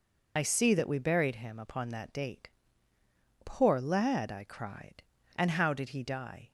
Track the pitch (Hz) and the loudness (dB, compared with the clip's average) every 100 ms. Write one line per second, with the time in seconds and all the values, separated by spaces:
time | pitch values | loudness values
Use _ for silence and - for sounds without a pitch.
0 | _ _ _ 156 143 - 233 185 147 143 | _ _ _ -4 0 4 6 4 2 0
1 | 143 170 143 117 120 110 110 131 120 113 | 2 4 2 0 -10 -10 -6 -6 -4 -6
2 | 107 139 135 - - _ _ _ _ _ | -8 -6 -6 -8 -18 _ _ _ _ _
3 | _ _ _ _ - - 254 131 135 185 | _ _ _ _ -16 4 4 4 2 2
4 | 247 226 107 98 104 - 107 - - - | 2 0 -2 -8 -12 -10 -10 -10 -16 -20
5 | _ _ _ - 180 160 165 139 131 139 | _ _ _ -2 0 2 2 0 -4 -6
6 | 123 131 120 95 - | -6 -6 -8 -14 -18